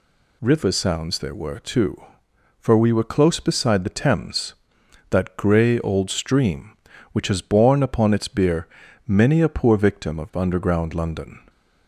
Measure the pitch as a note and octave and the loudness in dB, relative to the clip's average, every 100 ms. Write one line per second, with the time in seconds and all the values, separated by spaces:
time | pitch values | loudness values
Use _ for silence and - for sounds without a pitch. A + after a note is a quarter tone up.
0 | _ _ _ _ A2 D#3 G2 - G2 E2 | _ _ _ _ 0 0 0 0 -2 -4
1 | D#2+ - C#2 D2 D2+ C#2+ - - F2+ - | -6 -8 -8 -10 -10 -10 -4 -2 -2 -4
2 | - _ _ _ _ _ - A2 A#2 A2+ | -20 _ _ _ _ _ 2 4 4 0
3 | A2 - D3+ - - - B2 G2+ F#2+ - | -2 2 2 2 -4 -2 0 0 -2 -4
4 | D3 F2+ - - - _ _ _ _ - | -2 -2 -4 -10 -10 _ _ _ _ -20
5 | _ A#2 - - G2+ G#2+ A#2 A#2 G#2 G2 | _ -2 -2 -2 2 4 4 0 -2 -2
6 | F#2+ - - C3+ A#2+ D2 D#2 _ _ - | -2 -6 -2 0 0 -2 -12 _ _ -20
7 | - A2 - F#2 - G#2 A#2+ C#3+ C3 - | -6 -6 -2 -6 0 4 4 4 -2 0
8 | G#2+ G#2 - - F#2 E2 - - - - | 0 0 -2 -2 0 0 -6 -20 -20 -18
9 | - G2 A#2+ D#3+ D#3+ - A#2+ G#2+ G2+ - | -2 2 4 4 0 2 2 4 2 0
10 | D#2+ D#2+ D#2 F2+ F#2 F2+ F2+ E2+ E2 E2+ | -8 -8 -8 -4 -2 0 0 -2 -2 -4
11 | E2 D#2 C2 - _ _ _ _ | -6 -8 -12 -18 _ _ _ _